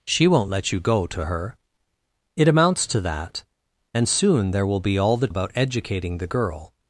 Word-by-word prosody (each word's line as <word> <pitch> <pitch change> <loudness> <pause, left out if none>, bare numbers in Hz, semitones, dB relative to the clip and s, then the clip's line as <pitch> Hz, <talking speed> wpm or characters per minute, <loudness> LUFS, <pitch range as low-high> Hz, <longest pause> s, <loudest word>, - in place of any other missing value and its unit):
"She 165 - +4
won't 155 - +3
let 95 0 -2
you 95 - -2
go 110 -1 +1
to 80 - -7
her?" 85 0 -6 0.8
"It 155 0 +4
amounts 165 +3 +5
to 115 - -1
that.... 80 -2 -6 0.5
And 115 0 +1
soon 150 - +3
there 100 0 0
will 100 0 -1
be 100 +1 -1
all 110 +5 +2
the 135 - 0
about 95 -1 -5
educating 100 -9 -3
the 90 - -6
girl. 85 -8 -5
100 Hz, 190 wpm, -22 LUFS, 90-125 Hz, 0.8 s, amounts